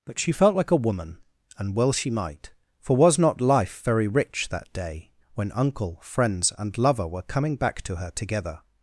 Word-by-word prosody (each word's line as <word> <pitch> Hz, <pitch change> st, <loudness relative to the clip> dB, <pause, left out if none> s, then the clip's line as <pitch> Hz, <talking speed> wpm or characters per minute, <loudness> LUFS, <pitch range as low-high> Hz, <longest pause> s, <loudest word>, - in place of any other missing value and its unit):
But -, -, -9 dB
she 170 Hz, -, +1 dB
felt 195 Hz, +4 st, +5 dB
like 185 Hz, -2 st, -1 dB
a -, -, +7 dB
woman 95 Hz, -, -2 dB, 0.4 s
and 100 Hz, -1 st, -6 dB
well 125 Hz, +3 st, +3 dB
she 135 Hz, +2 st, -1 dB
might, 85 Hz, -, -6 dB, 0.3 s
for 130 Hz, -, +1 dB
was 170 Hz, +5 st, +7 dB
not 155 Hz, -6 st, +3 dB
life 125 Hz, -7 st, +2 dB
very 110 Hz, -3 st, +1 dB
rich 100 Hz, -, -1 dB
that -, -, -8 dB
day, 85 Hz, -3 st, -9 dB, 0.2 s
when 100 Hz, -1 st, -4 dB
Uncle, 110 Hz, -8 st, -3 dB
friends, 100 Hz, -, +1 dB
and 105 Hz, -1 st, -7 dB
lover 120 Hz, -6 st, +2 dB
were 90 Hz, +3 st, -8 dB
coming 145 Hz, +8 st, -3 dB
back -, -, -2 dB
to 95 Hz, -, -7 dB
her 90 Hz, 0 st, -8 dB
together? 95 Hz, -6 st, -6 dB
110 Hz, 195 wpm, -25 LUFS, 90-135 Hz, 0.4 s, a